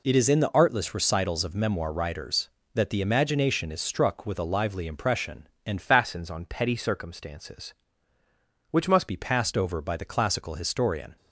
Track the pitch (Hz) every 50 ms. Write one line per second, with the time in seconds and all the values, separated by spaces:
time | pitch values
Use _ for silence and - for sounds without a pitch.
0 | _ 135 131 131 117 127 143 156 151 - - 143 165 - - 107 - - - 98
1 | - - - 98 95 92 85 80 90 85 85 101 110 110 104 85 80 78 78 82
2 | 85 85 82 82 67 62 - - - _ _ _ _ _ _ 113 104 - - 98
3 | 95 101 113 127 147 143 151 143 139 135 - - - 78 78 - - - - -
4 | 143 101 - - - 104 95 - 85 82 90 101 110 107 98 92 85 80 78 -
5 | - 127 120 - - - 73 - 76 _ _ _ _ 110 101 90 - - 135 123
6 | 117 - - 85 85 85 82 82 87 _ - - 123 120 123 117 - 117 101 -
7 | - 85 82 - - 78 73 - - - - - - - - _ _ _ _ _
8 | _ _ _ _ _ _ _ _ _ _ _ _ _ _ - 165 - - 185 185
9 | - - 92 - - - 127 123 113 - - 113 95 87 85 80 76 90 85 82
10 | 85 - - - 113 98 - - - 85 80 80 87 - - - 123 107 85 73
11 | - - - _ _ _